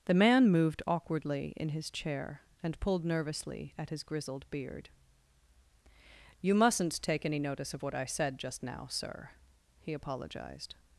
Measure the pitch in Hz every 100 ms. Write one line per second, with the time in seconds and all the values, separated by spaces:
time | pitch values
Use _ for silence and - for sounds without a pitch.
0 | - 180 214 254 240 165 160 151 - 170
1 | - 160 147 143 151 - 156 156 156 -
2 | 160 139 - 143 _ _ 165 156 202 185
3 | 165 165 151 156 - - 143 - 151 151
4 | - 156 143 135 - 147 127 - - _
5 | _ _ _ _ _ _ _ _ _ _
6 | - - - - 180 208 233 - 170 -
7 | - 151 156 147 143 139 139 139 139 131
8 | 131 - 147 131 127 - 127 - - -
9 | - - - - _ _ _ _ - 151
10 | - 131 - - 64 69 - - _